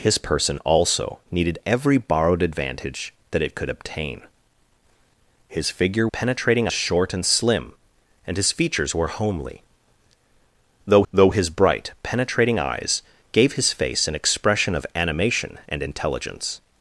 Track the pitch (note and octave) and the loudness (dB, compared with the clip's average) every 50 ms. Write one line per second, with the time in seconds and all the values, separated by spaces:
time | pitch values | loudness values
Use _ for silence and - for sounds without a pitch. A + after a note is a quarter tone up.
0 | - A2 G#2 - - - D#2 C#2+ - - C#2+ C#2+ - - D#2+ E2 F2 - - - | 2 2 0 0 0 -2 -2 0 0 -2 -4 -4 0 2 4 4 4 2 0 -2
1 | A#1 - - - _ _ F2 F2 F2 F2 E2 - _ - A2+ B2+ C#3+ C#3+ C#3 C3 | -4 -8 -8 -14 _ _ 0 0 0 0 -2 -4 _ -2 -2 2 2 2 2 2
2 | - - D#2 D#2 D#2+ E2+ F2+ E2 F2 E2 D2+ D#2+ C#2 C2 B1+ C2+ - C#2 C#2 - | 2 2 2 2 4 4 4 2 0 -2 -2 -4 -6 -6 -6 -8 -8 -10 -8 -10
3 | - - _ _ _ _ - D#2+ D#2 C#2+ _ - - C#2 C#2+ _ - - - - | -12 -14 _ _ _ _ -4 -2 -2 -2 _ -6 -6 -6 -6 _ -10 -12 -8 -8
4 | D#2 C#2+ A#1+ - - - _ _ _ _ _ _ _ _ _ _ _ _ _ _ | -8 -8 -8 -12 -18 -20 _ _ _ _ _ _ _ _ _ _ _ _ _ _
5 | _ _ _ _ _ _ _ _ _ _ - E2 D#2 - - - F2+ F#2+ F#2+ A2 | _ _ _ _ _ _ _ _ _ _ -8 -6 -6 -6 -2 0 0 0 2 0
6 | A2+ A2 - - A#2+ B2 B2+ - - B2 A#2 A#2+ A2+ F#2 - - - - F2+ F2 | 0 0 -2 -2 -2 -2 -2 0 2 2 2 2 2 0 -2 -4 -2 0 2 2
7 | F#2 - - F#2 F2 - - - A2 A#2+ A2+ E2 A#1+ - - _ _ _ _ _ | 2 0 -2 -4 -2 0 0 2 2 2 2 0 -2 -8 -18 _ _ _ _ _
8 | _ _ _ _ _ - F2+ F#2+ G2+ - - - E3+ D#3+ - - D2 C#2+ - E2 | _ _ _ _ _ -6 -4 -2 -2 -2 0 0 -2 -2 0 -2 -2 -2 -2 -2
9 | E2 D#2 - - G#2+ G#2+ G2 D#2 C2 B1+ - - _ _ _ _ _ _ _ _ | -2 -2 -2 -4 -2 -2 -2 -4 -6 -10 -12 -14 _ _ _ _ _ _ _ _
10 | _ _ _ _ _ _ _ _ _ _ _ _ _ _ _ _ _ F#2+ G2+ G2+ | _ _ _ _ _ _ _ _ _ _ _ _ _ _ _ _ _ 6 6 6
11 | G2+ _ - G2 F#2+ F#2+ F#2 A2 F2+ E2 E2 - G2 F2 C#2 G#1 - - - _ | 6 _ 6 6 6 6 6 2 0 0 2 4 4 4 4 0 -4 -12 -14 _
12 | - - - A#2+ B2+ - - - A#2 A#2+ A#2 F#2+ C#2+ C2 A#1+ - - - - - | -8 -4 -2 -2 -2 -2 0 0 2 2 2 0 -2 -2 -4 -6 -4 -4 -6 -6
13 | _ _ _ _ _ _ - G#2+ B2 C#3+ - - B2 - - - - B1 - - | _ _ _ _ _ _ 4 4 4 4 4 0 -2 -2 0 -2 -4 -2 -2 -2
14 | - - D2+ D2+ - - - - - G#2+ G#2 - - - F2+ D2 C#2 - _ E2+ | -2 -2 -4 -2 -2 -2 -2 0 0 0 2 2 0 0 -2 -4 -4 -4 _ -2
15 | E2+ E2+ D2 D#2+ G2 A#2+ A#2+ - - - - - - - - D2 C#2 - D2 - | -2 -2 0 0 0 0 0 -2 -6 -8 -12 -16 -12 -8 -6 -6 -6 -6 -6 -4
16 | - D#2 C2 B1 - - G1+ - - - - - _ _ _ _ | -4 -4 -4 -4 -8 -10 -10 -10 -10 -10 -10 -10 _ _ _ _